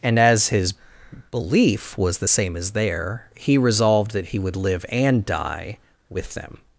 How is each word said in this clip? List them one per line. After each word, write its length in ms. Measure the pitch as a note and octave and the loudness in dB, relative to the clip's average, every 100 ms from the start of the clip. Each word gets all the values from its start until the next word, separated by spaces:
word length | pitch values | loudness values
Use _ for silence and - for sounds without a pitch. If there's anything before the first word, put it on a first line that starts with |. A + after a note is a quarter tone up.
"And 160 | B2 A2+ | 2 4
as 320 | A#2 A2+ - | 6 4 2
his 240 | G#2 F#2 - - - - - - | 0 -2 -6 -20 -20 -20 -20 -8
belief 680 | A#2+ F#2+ E3+ G#3 G2 - - | -8 0 4 4 2 -6 -2
was 200 | F#2 E2+ | -2 0
the 100 | F#2+ | 0
same 300 | - F#2+ E2+ | 0 0 -4
as 160 | F#2 | -6
their, 540 | G#2 G#2+ E2+ E2+ A#2 - - | -2 -2 -2 -6 -8 -14 -8
he 220 | - C#3 | 2 4
resolved 540 | B2 G#2+ A2 G#2+ G#2 | 4 4 4 4 2
that 160 | G#2 F2+ | -4 -4
he 120 | G#2 | -4
would 160 | F#2+ F#2 | -4 -2
live 300 | F#2+ F2+ - | -2 -2 -4
and 360 | A#2+ C3+ B2 G2+ | 0 2 2 0
die 520 | E2 D2 D#2 E2+ G#2+ _ _ _ | -4 -4 -8 -10 -14 _ _ _
with 260 | F#2+ - | -8 -8
them. 260 | - - - _ | -12 -14 -18 _